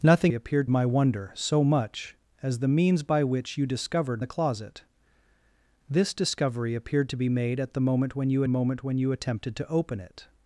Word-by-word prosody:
Nothing 170 +2 +7
appeared 135 +3 -1
my 125 -1 +3
wonder 120 -7 +1
so 150 -1 +2
much 140 -7 0 0.3
as 130 -3 -3
the 135 - 0
means 170 +3 +4
by 150 0 +2
which 130 +1 -2
you 140 - +1
discovered 130 -1 -2
the 130 - -5
closet. 125 - -4 1.0
This 185 +8 +1
discovery 125 -10 -1
appeared 135 +4 -1
to 135 - -5
be 125 0 -1
made 125 +1 0
at 130 -1 -4
the - - -3
moment 130 0 +1
when 135 -1 0
you 135 +1 +2
moment 125 0 0
when 130 -1 -2
you 130 +1 +1
attempted 125 -2 -5
to 145 - -6
open 160 -8 -1
it. 90 - -17
130 Hz, 190 wpm, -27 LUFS, 125-145 Hz, 1.0 s, Nothing